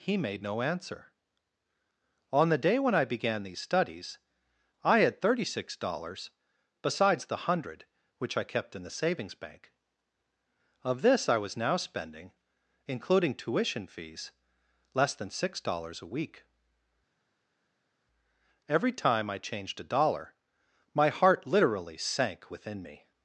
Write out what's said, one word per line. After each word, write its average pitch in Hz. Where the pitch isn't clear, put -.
He 202
made 104
no 104
answer -
On 151
the 156
day 214
when 262
I 156
began 113
these 90
studies -
I 214
had 131
thirty 233
six -
dollars 85
besides 175
the -
hundred 127
which 123
I 107
kept -
in 92
the 87
savings 160
bank. -
Of 127
this 240
I 120
was 104
now 156
spending, 82
including 143
tuition 120
fees, 82
less 139
than 95
six -
dollars 85
a 85
week. 143
Every 180
time 110
I 98
changed 98
a 80
dollar 123
my 147
heart 185
literally 107
sank -
within 98
me. 73